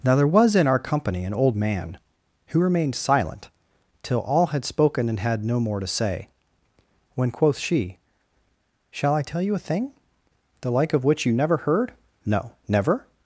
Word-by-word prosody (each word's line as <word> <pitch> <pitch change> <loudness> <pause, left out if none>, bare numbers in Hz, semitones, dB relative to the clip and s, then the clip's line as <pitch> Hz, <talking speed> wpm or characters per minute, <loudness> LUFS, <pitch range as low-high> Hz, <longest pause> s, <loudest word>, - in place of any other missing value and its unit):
Now 130 0 +5
there 145 +1 +5
was 215 +6 +6
in 175 -7 +5
our 130 0 +4
company 105 -14 -3
an 95 +3 -5
old 130 +1 +2
man, 100 -4 -3 0.5
who 160 - +1
remained 170 -7 +1
silent, - - 0 0.5
till 120 -2 -1
all 165 +10 +2
had 145 -4 -4
spoken 145 -6 +1
and 110 -2 -3
had 115 0 -2
no 120 +2 -1
more 105 -4 -2
to 95 - -6
say, 85 - -2 0.9
when 125 -1 0
quoth 145 +4 +2
she, 95 - -2 0.9
'Shall 145 0 0
I 150 - +1
tell 165 +5 -5
you 205 +3 0
a - - -3
thing, 210 - -4 0.7
the 125 - -3
like 150 +6 +1
of 150 -4 +2
which 150 +2 +2
you 120 - +3
never 150 +8 +2
heard; 195 +13 0 0.3
no, 105 +3 -2
never?' 105 -1 +1
130 Hz, 180 wpm, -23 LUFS, 110-155 Hz, 0.9 s, was